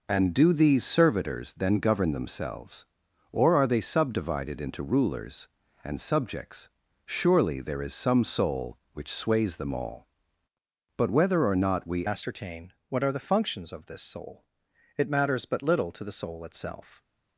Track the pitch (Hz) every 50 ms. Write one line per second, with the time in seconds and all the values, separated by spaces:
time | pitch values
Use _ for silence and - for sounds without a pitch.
0 | _ - 104 95 95 92 85 127 151 175 175 147 156 151 139 123 - - - -
1 | 165 160 113 95 82 78 65 60 60 - - - 95 92 104 98 - 110 110 95
2 | 95 80 73 64 64 - - - 82 64 53 57 - - - - - _ _ _
3 | _ _ _ _ _ _ - - 123 156 175 147 139 117 123 113 107 - - 165
4 | 156 135 107 101 78 78 78 71 69 67 73 71 73 67 - - 71 69 113 139
5 | 131 92 67 58 53 62 - - - _ _ _ _ _ _ _ _ 73 73 69
6 | - - 151 151 127 - - 67 - _ - - - _ _ _ _ _ _ _
7 | _ - - - - 175 185 175 117 85 71 65 64 78 73 69 71 71 - -
8 | - 127 127 123 110 - - - 101 80 67 64 62 60 - _ _ _ _ 76
9 | 73 - - - - 110 110 110 110 95 82 - 73 69 65 64 62 57 58 60
10 | _ _ _ _ _ _ _ _ _ _ _ _ _ _ _ _ _ _ _ -
11 | 120 92 98 143 180 190 185 170 139 104 98 92 95 95 95 87 - 85 87 90
12 | - 104 104 - - 127 - - 104 90 85 82 85 92 _ _ _ _ 135 127
13 | 135 139 135 139 - - 190 220 214 - - 101 85 - 95 78 - - - -
14 | - - - 85 80 - - - _ _ _ _ _ _ _ _ _ _ _ -
15 | 143 110 143 143 143 139 135 120 - _ - - 139 151 175 151 95 85 - -
16 | 107 101 - - - 85 82 82 82 80 - - - 87 - - - - - _
17 | _ _ _ _ _ _ _